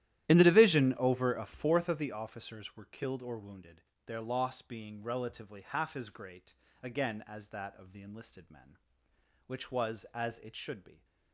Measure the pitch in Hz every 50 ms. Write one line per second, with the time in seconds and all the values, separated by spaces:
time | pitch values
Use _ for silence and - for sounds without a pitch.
0 | _ _ _ _ _ - 160 175 175 175 170 214 226 202 165 151 135 127 127 -
1 | 127 127 127 113 127 123 117 107 104 - - - - 151 165 175 170 175 165 147
2 | 151 123 101 107 110 107 - 117 - - 110 110 101 - _ - 101 _ - -
3 | 139 131 131 127 123 123 120 110 101 101 101 95 87 85 82 78 _ _ _ _
4 | _ - 117 113 113 113 123 127 127 123 120 - - _ 120 113 110 107 107 104
5 | 104 117 120 127 123 120 - - 110 101 107 98 95 - - 147 160 151 - 139
6 | 120 107 _ - 104 92 90 92 _ - _ _ _ _ _ _ - 127 113 143
7 | 135 120 107 107 - - 107 107 104 101 - 104 98 101 - - 95 92 92 101
8 | 98 101 104 113 110 - - 95 82 _ 78 69 64 67 73 _ _ _ _ _
9 | _ _ _ _ _ _ _ _ _ - 131 127 - - 131 123 117 113 113 107
10 | - - - 117 117 117 110 - - 110 - - - - 127 98 - - 78 80
11 | _ _ _ _ _ _